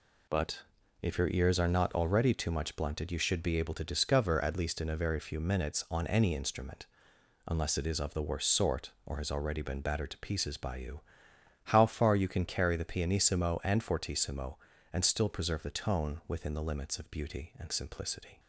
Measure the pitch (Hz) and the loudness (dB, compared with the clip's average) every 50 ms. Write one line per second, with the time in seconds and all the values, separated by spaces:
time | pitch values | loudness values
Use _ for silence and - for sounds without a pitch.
0 | _ _ _ _ _ _ 76 80 78 - - - - _ _ _ _ _ _ _ | _ _ _ _ _ _ 0 0 0 0 -4 -10 -12 _ _ _ _ _ _ _
1 | - 85 - - 90 80 - 90 90 90 92 87 87 87 87 90 90 - - - | -4 -2 0 2 0 2 4 4 4 4 4 4 2 4 4 2 2 2 2 0
2 | 82 82 98 110 127 131 - - - 87 82 78 76 - - - 82 73 76 - | 2 4 2 4 4 4 2 2 -2 -2 -2 -2 -2 -4 -4 -2 -2 -2 -2 -4
3 | 82 82 87 80 - - 92 85 85 90 82 80 80 82 80 - - - 82 - | -4 -4 -2 -2 0 0 0 0 0 0 0 0 0 -2 -4 -6 -4 -4 -2 -2
4 | - - 135 131 110 92 80 78 - 76 80 90 87 82 - - 82 80 78 78 | 2 4 4 4 4 4 2 2 2 0 0 0 -2 -2 -2 -4 -2 -2 -2 0
5 | 85 80 80 76 - - 76 78 80 87 101 95 78 73 - - - _ 82 82 | 0 0 0 -2 -4 -6 -4 -2 0 0 2 0 0 -2 -4 -6 -6 _ -2 -2
6 | 85 - 90 113 113 90 78 69 71 - - - 65 69 - - - _ _ _ | 0 2 4 4 4 4 2 0 -4 -4 -6 -6 -10 -10 -10 -14 -16 _ _ _
7 | _ _ _ _ _ _ _ _ _ - 85 80 76 73 - 78 71 82 78 80 | _ _ _ _ _ _ _ _ _ -2 0 0 0 0 0 0 -2 -2 -2 -2
8 | 76 73 - 78 76 73 71 69 - - - - 101 80 64 64 - - _ _ | -4 -2 -2 -2 -2 -2 -2 -2 0 0 2 4 4 2 2 0 -4 -12 _ _
9 | _ - 71 73 76 - 71 71 73 76 76 76 69 69 69 67 69 73 73 73 | _ -6 -4 -4 -2 -2 -2 -2 0 -2 -2 -2 -4 -4 -4 -2 -2 -2 -2 -2
10 | 76 - - - - - 104 95 - 71 69 - - 65 64 64 64 58 69 76 | -4 -6 -8 -12 -6 -4 -2 -2 -2 -4 -4 -6 -6 -6 -6 -6 -8 -8 -10 -12
11 | - _ - - - - - - _ - _ _ _ - - 110 113 113 - - | -14 _ -20 -20 -20 -20 -20 -20 _ -20 _ _ _ 4 6 6 6 6 4 2
12 | 120 110 104 101 95 90 - 95 87 - - - 92 87 85 80 82 - - 90 | 4 6 6 4 2 2 2 0 -2 0 0 2 2 2 2 0 -2 -4 -2 -2
13 | 85 87 98 101 - - 98 90 87 85 85 - - 95 101 110 - - 85 78 | 0 2 2 4 4 4 4 4 2 2 0 0 0 2 2 2 2 0 -2 -2
14 | - - 73 - - - 69 69 65 65 69 _ - - - - _ _ - 90 | 0 -4 -2 -2 -2 -2 -2 -4 -4 -6 -8 _ -20 -20 -20 -20 _ _ -2 2
15 | 90 - - - 110 101 - - 87 82 80 78 - 73 - - - 110 101 85 | 2 2 2 2 0 0 0 -2 -2 -2 -2 -2 -2 -6 -6 -4 0 0 2 2
16 | 76 73 73 78 - - 87 82 - 76 76 78 78 80 76 71 69 - - - | 2 0 -2 -6 -4 -6 -6 -4 -2 -4 -2 -2 -2 -2 -2 -4 -4 -6 -8 -10
17 | - - - 80 73 69 - 69 73 - _ - - 78 - - - 71 - - | -10 -8 -6 -6 -6 -6 -6 -8 -10 -10 _ -14 -8 -6 -6 -6 -6 -8 -8 -8
18 | - - - - - - - _ _ | -8 -8 -8 -8 -12 -18 -20 _ _